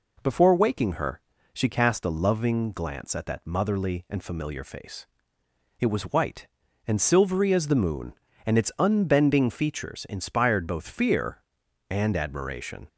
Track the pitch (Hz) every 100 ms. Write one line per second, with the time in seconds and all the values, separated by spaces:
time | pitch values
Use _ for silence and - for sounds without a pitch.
0 | _ _ 139 - 180 175 220 - 107 82
1 | 71 - _ _ _ - 123 - 120 107
2 | 87 80 95 110 120 117 113 90 82 69
3 | - 85 - 67 - 90 101 98 95 87
4 | - 101 - 85 76 69 69 - - -
5 | - _ _ _ _ _ _ _ 120 101
6 | - 156 147 - - _ _ _ - 104
7 | - 175 196 185 196 185 147 139 90 71
8 | 60 - _ _ - 113 110 - 185 214
9 | 175 143 147 143 127 - 151 - - -
10 | - 98 - 117 123 104 85 85 - -
11 | 240 101 57 - _ _ _ _ _ 98
12 | 107 90 76 69 67 62 - 50 -